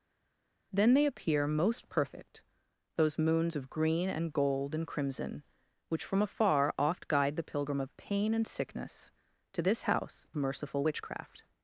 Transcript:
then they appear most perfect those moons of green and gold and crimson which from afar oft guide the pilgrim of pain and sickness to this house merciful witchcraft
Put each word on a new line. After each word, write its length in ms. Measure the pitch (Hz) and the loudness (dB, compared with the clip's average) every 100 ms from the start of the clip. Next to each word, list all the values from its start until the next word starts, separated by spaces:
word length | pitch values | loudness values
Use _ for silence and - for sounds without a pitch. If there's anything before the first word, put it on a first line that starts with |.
| _ _ _ _ _ _ _ | _ _ _ _ _ _ _
then 220 | 190 220 | 4 6
they 120 | 269 294 | 6 4
appear 420 | - - 147 147 | 0 0 2 2
most 420 | 151 190 233 - | 2 2 0 -2
perfect 520 | - 143 - - - _ _ _ _ _ - | -2 -2 -4 -16 -20 _ _ _ _ _ 0
those 220 | 156 - | 0 2
moons 380 | 160 165 165 151 | 2 2 0 -2
of 140 | 131 | -6
green 380 | 156 160 165 185 | -2 0 2 -2
and 240 | - 165 | -2 -2
gold 420 | 143 139 135 139 | 0 0 0 -2
and 120 | 156 165 | -4 -4
crimson 560 | - 139 135 135 147 - _ _ _ _ | -2 -2 -2 -6 -8 -14 _ _ _ _
which 160 | 160 | -6
from 180 | - 196 | -2 -2
afar 500 | 202 - 214 147 143 - | -2 0 2 2 0 0
oft 300 | 147 180 - | 0 -2 -2
guide 280 | 143 143 151 | 0 0 -2
the 80 | |
pilgrim 360 | 160 147 143 139 | -4 -4 -2 -4
of 160 | 135 - | -6 -10
pain 380 | - 202 214 | -6 -2 0
and 120 | 226 220 | 0 -2
sickness 640 | - 135 - 123 - - _ _ _ _ | -4 -6 -6 -10 -14 -20 _ _ _ _
to 120 | - | -2
this 180 | 170 233 | 0 0
house 460 | - 180 - - - | 2 0 -2 -14 -8
merciful 480 | 151 139 139 143 143 | -2 -2 -4 -4 0
witchcraft 640 | 147 - - - - - _ _ | 0 -2 -8 -12 -12 -20 _ _